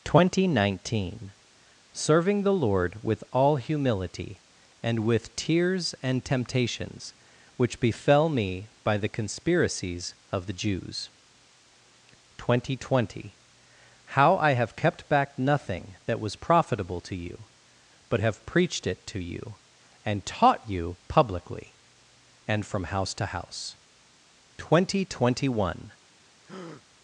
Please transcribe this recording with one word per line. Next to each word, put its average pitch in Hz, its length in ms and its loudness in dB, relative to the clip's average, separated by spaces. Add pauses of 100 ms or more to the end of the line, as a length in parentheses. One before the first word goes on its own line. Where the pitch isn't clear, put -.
Twenty 180 420 6
nineteen. 101 840 0 (600)
Serving 175 500 2
the 196 100 2
Lord 101 480 2
with 110 300 -2
all 139 240 4
humility 117 880 -4 (420)
and 117 180 0
with 113 360 0
tears 175 680 0
and 131 220 -2
temptations - 880 -2 (420)
which - 240 0
befell 143 480 4
me 104 440 -2 (120)
by 107 140 2
the 101 100 -2
conspiracies 104 1080 -2 (140)
of 95 200 -4
the 101 60 -6
Jews: - 580 -4 (1300)
twenty 123 360 0
twenty. 110 600 -2 (720)
How 156 320 4
I 151 160 4
have 120 220 0
kept - 340 -2
back 143 280 0
nothing 113 580 -2 (120)
that 110 140 -2
was 107 140 -4
profitable 98 680 0
to - 160 -10
you, - 280 -10 (640)
but 110 120 0
have 107 240 0
preached - 420 0
it 92 200 -6
to - 120 -8
you, 92 380 -10 (480)
and 101 200 -2
taught - 440 2
you 90 260 -4 (140)
publicly, - 680 -2 (720)
and 104 180 0
from 98 200 -4
house 95 300 -4
to 107 100 -2
house, - 500 -10 (840)
twenty 185 480 2
twenty 123 520 0
one. 95 340 -2 (1120)